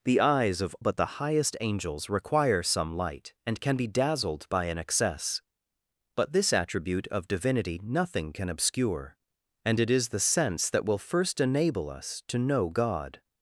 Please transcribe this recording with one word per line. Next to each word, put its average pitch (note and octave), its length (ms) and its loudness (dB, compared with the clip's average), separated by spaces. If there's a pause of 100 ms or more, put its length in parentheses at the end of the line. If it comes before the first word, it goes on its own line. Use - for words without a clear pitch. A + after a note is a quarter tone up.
The B2 160 4
eyes A2+ 420 4
of F#2 160 -2
but G#2 200 0
the E2+ 200 0
highest D3+ 400 0
angels F#2+ 520 -4
require G#2+ 520 2
some E2 320 0
light, E2 380 -6 (140)
and A2+ 160 -4
can C3+ 160 0
be B2 80 0
dazzled A2+ 640 0
by F2+ 160 0
an E2+ 100 -2
excess; E2 640 -2 (760)
but C#3+ 180 0
this G3 180 2
attribute F2+ 540 0
of G2 220 -6
divinity G2 540 -2
nothing G#2+ 520 -2
can F#2 160 -4
obscure, E2+ 680 -2 (480)
and A2+ 160 2
it A2+ 100 4
is B2 200 2
the G#2 100 -4
sense G#2+ 500 2
that - 140 0
will G#2 160 0
first - 400 -2
enable C3 500 2
us - 380 -10
to - 100 -4
know B2 340 2
God. E2+ 500 -2 (200)